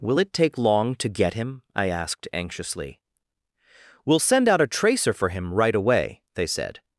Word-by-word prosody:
"Will 125 +9 +1
it 195 +2 +1
take 160 -5 +1
long 110 +2 +2
to 120 - -3
get 90 -2 0
him?" 125 +3 -7
I 100 -2 0
asked 85 -2 -5
anxiously. 85 -5 -7 1.0
"We'll 155 +3 +4
send 260 -2 +5
out 185 -7 +5
a 150 - +3
tracer 225 +4 +2
for 95 - -1
him 90 -1 -8
right 115 +3 +2
away," 100 - +1
they - - -2
said. - - -5
115 Hz, 180 wpm, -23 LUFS, 95-160 Hz, 1.0 s, send